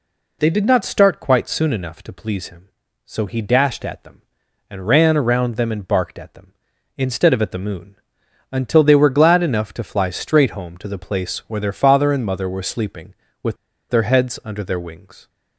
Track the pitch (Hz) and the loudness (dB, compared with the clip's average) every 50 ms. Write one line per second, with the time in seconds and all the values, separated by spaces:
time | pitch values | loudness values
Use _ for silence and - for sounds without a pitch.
0 | _ _ _ _ _ _ _ _ 151 165 165 185 196 226 254 240 - - - - | _ _ _ _ _ _ _ _ 0 0 2 2 2 2 2 2 0 -2 2 4
1 | 202 196 156 _ - - 131 120 - - - - 156 156 127 98 87 82 80 - | 4 4 4 _ 0 2 2 2 2 -4 -4 -2 -2 -2 -2 -4 -6 -8 -12 -12
2 | - - 87 - - 113 104 95 - - 87 87 92 _ _ _ _ _ _ _ | -16 -16 -16 -8 -6 -4 -4 -4 -6 -10 -18 -20 -20 _ _ _ _ _ _ _
3 | _ _ - - 104 95 - 117 107 95 123 127 143 135 - - - 90 87 _ | _ _ -6 -6 -4 -4 -4 -6 -2 2 2 2 2 0 -2 -6 -10 -10 -10 _
4 | _ 78 - _ _ _ _ _ _ _ _ _ _ _ 104 95 92 98 123 151 | _ -20 -20 _ _ _ _ _ _ _ _ _ _ _ -12 -8 0 2 4 4
5 | 165 160 156 151 127 117 120 123 127 120 113 113 120 113 110 104 95 - 104 92 | 4 4 2 2 2 0 0 0 0 -2 -2 -2 -2 -2 -4 -6 -4 0 0 0
6 | 90 - _ - 80 - _ - 90 92 _ _ _ _ _ _ _ _ _ - | 0 -2 _ -16 -16 -16 _ -20 -20 _ _ _ _ _ _ _ _ _ _ -4
7 | 135 131 123 - - 160 135 107 110 - - 95 95 104 101 87 87 98 101 _ | -4 -4 0 2 2 2 4 2 0 -4 -4 -6 -6 -6 -6 -8 -10 -16 -20 _
8 | _ _ _ _ _ _ _ _ _ _ 135 131 131 - - 160 147 143 147 143 | _ _ _ _ _ _ _ _ _ _ -6 -6 -4 4 4 4 6 6 6 6
9 | 147 143 127 143 151 165 175 175 175 156 117 107 107 - - - 107 - - 104 | 6 4 4 4 4 6 4 2 2 0 -2 -2 -4 -4 -8 -10 -10 -4 -2 -2
10 | 95 92 87 - - - - 151 139 117 - 104 90 85 85 82 - 98 101 92 | -2 -2 -4 -8 -6 2 2 4 4 2 -2 -8 -10 -10 -12 -12 -10 -10 -10 -10
11 | - - 104 95 92 - - - _ _ 110 104 101 101 98 - - 135 139 139 | -6 -4 -4 -4 -4 -4 -10 -12 _ _ -6 -4 -4 -4 -2 2 4 4 4 4
12 | 143 143 143 135 120 101 95 92 95 92 92 95 92 - - 120 110 98 - 87 | 2 0 0 -2 -2 -4 -4 -4 -4 -4 -4 -6 -6 -6 -4 -4 -6 -6 -6 -12
13 | 80 95 - _ _ _ _ _ - 117 107 _ _ _ _ _ _ _ - 117 | -18 -18 -20 _ _ _ _ _ -6 -6 -6 _ _ _ _ _ _ _ 0 0
14 | 107 98 131 131 127 123 - - _ 110 104 104 98 92 95 87 87 85 82 87 | 2 2 2 2 2 0 -8 -12 _ -10 -8 -8 -6 -4 -6 -6 -6 -10 -14 -16
15 | 95 _ - - - _ _ _ _ _ _ | -20 _ -20 -20 -20 _ _ _ _ _ _